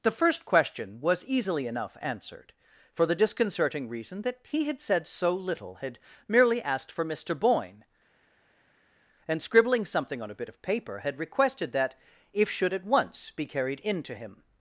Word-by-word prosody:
The 225 - +4
first 335 +3 +2
question 135 - +1
was 175 +5 +2
easily 195 - 0
enough 120 0 -6
answered, - - -7 0.4
for 165 - +2
the 170 0 -1
disconcerting 210 - +2
reason 120 - -5
that 250 0 -4
he 305 +1 -1
had 295 -2 -3
said 175 - +2
so 175 +3 +4
little 180 - -6
had 120 +5 -9 0.3
merely 235 +1 +6
asked 135 - -3
for 165 - -3
Mister 160 +2 -2
Boyne, 110 - 0 1.4
and, 160 0 -1
scribbling 230 0 +5
something 140 -5 -1
on 110 - -9
a 105 - -14
bit 120 - -7
of - - -21
paper, 210 +5 -4
had 145 -1 -5
requested 270 +11 0
that 130 -1 0 0.4
if 210 0 +3
should 185 0 +1
at 190 0 -4
once 275 +6 +2
be 155 - -6
carried 135 -1 -4
in 205 -7 -3
to - - -9
him. - - -16
175 Hz, 175 wpm, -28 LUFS, 135-230 Hz, 1.4 s, merely